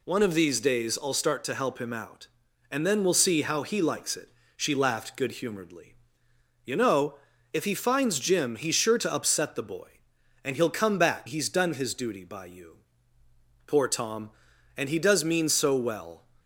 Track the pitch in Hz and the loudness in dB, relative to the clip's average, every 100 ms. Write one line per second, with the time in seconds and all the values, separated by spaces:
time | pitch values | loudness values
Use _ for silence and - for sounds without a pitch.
0 | - 190 202 160 156 120 135 123 113 104 | 0 2 4 4 2 2 2 2 0 -4
1 | 139 135 160 139 - 123 131 123 120 117 | -2 0 0 -2 -4 -4 -4 -4 -8 -8
2 | 98 - - _ _ _ _ 139 170 214 | -10 -16 -20 _ _ _ _ -2 0 2
3 | 190 165 196 160 135 151 131 208 156 110 | 4 4 4 2 0 -4 -2 0 0 -2
4 | - 90 - _ _ - - 135 135 110 | -6 -10 -12 _ _ -6 -2 2 2 0
5 | - - 123 - 123 101 87 85 85 - | -8 -6 -6 -4 -8 -10 -14 -18 -20 -20
6 | _ _ _ _ _ _ - 147 247 151 | _ _ _ _ _ _ -6 0 4 4
7 | 147 - _ _ _ 156 202 190 240 269 | 2 -4 _ _ _ -4 -2 0 0 2
8 | 254 143 127 185 127 113 131 127 - - | 2 0 0 2 0 -4 -2 2 4 2
9 | 175 151 - - 151 - 110 95 - _ | 2 -2 0 0 0 -4 -10 -12 -14 _
10 | _ _ _ _ 135 139 165 - 220 196 | _ _ _ _ -8 2 2 4 0 4
11 | 165 117 - 156 139 180 180 139 123 - | 4 2 -6 -6 -2 0 0 0 -4 -4
12 | 120 98 87 101 90 90 85 76 _ _ | -6 -8 -12 -14 -14 -18 -20 -20 _ _
13 | _ _ - _ _ _ - 147 127 - | _ _ -20 _ _ _ 0 2 2 -2
14 | 113 110 107 _ _ _ _ - 139 160 | -4 -6 -10 _ _ _ _ -8 -4 2
15 | 185 202 165 165 156 - 147 135 120 104 | 4 4 2 0 2 2 2 2 0 -6
16 | 85 82 _ _ | -10 -18 _ _